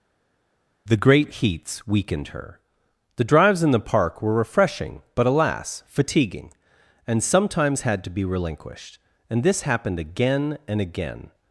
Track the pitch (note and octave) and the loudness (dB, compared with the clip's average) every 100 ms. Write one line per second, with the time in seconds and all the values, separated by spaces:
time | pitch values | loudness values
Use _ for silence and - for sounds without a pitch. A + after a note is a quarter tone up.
0 | _ _ _ _ _ _ _ _ - A2 | _ _ _ _ _ _ _ _ 0 4
1 | B2+ C#3+ D3 - A2+ E2 - - - G#2 | 6 6 4 -2 -2 -2 -8 -12 -2 -2
2 | F#2+ D2+ C#2+ - - - _ _ _ _ | 0 -6 -6 -12 -14 -20 _ _ _ _
3 | _ - A2+ D3+ G3 F#3 D#3+ A#2+ - A2+ | _ -6 4 6 6 4 2 2 2 0
4 | E2+ - G#2+ A2+ A2 - G3 - - - | 0 -2 -2 0 0 2 2 0 -10 -12
5 | _ - B2 C#3+ D3 A#1 - - _ - | _ 0 2 2 0 -2 -10 -14 _ -4
6 | C3+ E3+ A2 B1+ - _ _ _ _ _ | 0 0 0 -6 -16 _ _ _ _ _
7 | - A2+ - F3+ G3+ F3 C#3+ C#3 B2 G2+ | -4 -2 2 0 2 0 -2 -2 -2 -4
8 | F#2 F2+ F#2+ F#2 E2+ D2 - - - - | -4 -6 -2 -2 -4 -6 -12 -16 -20 -20
9 | _ _ _ A#2 D#3 G3 D3 A#2+ G#2+ F2 | _ _ _ 0 0 0 -2 -2 -2 -6
10 | D#2 F2+ B2 C#3 D3 D3 - G#2 F#2 F2 | -6 -2 0 0 -2 -8 -4 -4 -2 -4
11 | D2+ A#1 - _ _ | -8 -10 -16 _ _